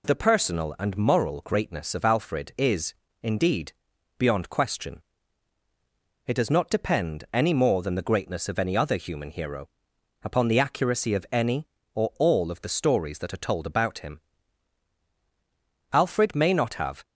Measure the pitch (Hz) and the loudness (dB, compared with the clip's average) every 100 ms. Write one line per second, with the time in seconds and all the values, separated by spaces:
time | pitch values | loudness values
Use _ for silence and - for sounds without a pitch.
0 | - 139 220 226 - 85 80 - 104 98 | 0 0 2 2 2 -2 -4 -2 -4 0
1 | 107 170 85 71 - 107 107 82 - 87 | 2 4 2 -6 -2 -2 -2 -6 -6 0
2 | 113 113 - 76 71 - 135 92 - - | 2 0 0 -8 -6 -2 0 0 -4 -10
3 | _ _ 113 107 170 107 71 _ _ _ | _ _ -4 0 2 0 -6 _ _ _
4 | _ _ 123 104 87 - 135 - - 67 | _ _ 2 2 -2 -2 -2 -4 -10 -14
5 | _ _ _ _ _ _ _ _ _ _ | _ _ _ _ _ _ _ _ _ _
6 | _ _ - 123 117 156 - 208 - 143 | _ _ -4 -2 2 2 2 -2 2 0
7 | 85 78 - 117 160 147 127 95 90 90 | 0 -6 -4 0 2 4 4 4 0 -2
8 | 92 110 - 90 - 95 92 98 143 98 | 2 0 0 -6 -4 -2 0 0 0 -2
9 | - 76 73 87 78 69 69 _ _ _ | -4 -8 -8 -6 -6 -8 -12 _ _ _
10 | _ _ - 127 117 113 135 - 127 120 | _ _ -2 0 2 2 2 -2 -2 0
11 | 113 98 - 120 117 131 - _ _ - | 0 -2 0 -2 0 -2 -6 _ _ -4
12 | 110 _ 165 120 85 85 - - 156 117 | -4 _ 2 4 0 -6 -6 -2 2 2
13 | 76 76 - - - 92 78 95 113 - | 0 -8 -8 -6 -4 -2 -2 0 -2 -4
14 | 73 73 _ _ _ _ _ _ _ _ | -14 -14 _ _ _ _ _ _ _ _
15 | _ _ _ _ _ _ _ _ _ 143 | _ _ _ _ _ _ _ _ _ 2
16 | 175 - 214 147 160 185 113 - 69 69 | 2 2 2 4 2 2 0 -2 -6 -6
17 | - | -18